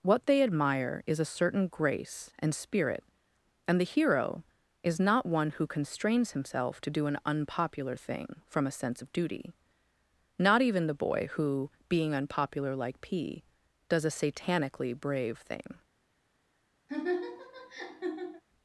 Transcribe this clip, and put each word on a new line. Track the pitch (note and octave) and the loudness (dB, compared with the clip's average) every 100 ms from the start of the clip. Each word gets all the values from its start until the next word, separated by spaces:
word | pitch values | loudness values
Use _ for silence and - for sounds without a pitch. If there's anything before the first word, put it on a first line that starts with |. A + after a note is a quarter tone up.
What | F3+ A#3+ | 4 4
they | - C#4 | 6 4
admire | C4 D#3+ C#3+ C3+ B2+ C#3+ | 4 4 2 2 0 -4
is | - D#3 | -2 -2
a | |
certain | D#3 - F3 G3+ F#3 | -2 0 2 2 0
grace | - D3+ B2 - - - - | 0 0 0 -6 -12 -16 -2
and | D#3 | -2
spirit, | - - G#3 C3+ - _ _ _ _ _ _ - | -2 -2 0 0 -2 _ _ _ _ _ _ 0
and | F3+ | 2
the | |
hero | F3+ - D#4 C#3+ - - - _ _ _ | 2 2 4 4 2 -4 -12 _ _ _
is | F3 D#3+ | -2 2
not | F#3+ A#3 F3+ | 4 4 2
one | D#3+ D3+ | 2 2
who | - D#3 | 0 -2
constrains | D3+ C#3+ - G#3+ A#3+ A#3 | -2 -4 -2 2 2 2
himself | C#3 C#3 B2+ B2+ - | -2 -4 -2 -2 -4
to | - | -4
do | D3+ | 0
an | D3 C#3+ | 0 0
unpopular | - D3+ D3 - E3 - C3+ | 0 0 0 -2 -2 -2 -6
thing | B2+ - - - - _ | -6 -6 -6 -8 -14 _
from | D#3 | 0
a | C3+ | 0
sense | - B2+ A#2+ | -2 -4 -6
of | - | -6
duty, | - E3 - - - _ _ _ _ _ _ _ - | -4 -4 -6 -12 -18 _ _ _ _ _ _ _ 2
not | F#3 A3+ | 6 6
even | B3+ F#3+ D#3+ | 6 4 0
the | |
boy | D3 - - D#3 | 0 0 0 -2
who, | - D3 C#3 C3+ _ _ | -2 0 0 -4 _ _
being | F3 D#3 | 0 2
unpopular | C#3+ C#3 - C#3 C#3+ C#3 C3+ | 0 -2 -2 -2 -2 -4 -2
like | B2 - | -4 -6
P, | - F#3 - - _ _ _ _ _ | -6 -4 -4 -8 _ _ _ _ _
does | E3+ | 2
a | D#3 | 2
satanically | - D3+ - - F3+ C#3 - C3 A#2+ | 0 -2 -2 0 0 0 -2 -6 -4
brave | C#3+ C#3 A#2 - | -2 -2 -2 -6
thing. | - - - - _ _ _ _ _ _ _ _ _ _ _ D4+ F4 F4 - - - - - - F4+ - F4+ D#4+ F4 - _ _ | -8 -10 -10 -18 _ _ _ _ _ _ _ _ _ _ _ -4 -2 -2 -4 -12 -18 -20 -18 -14 -14 -6 -6 -6 -10 -12 _ _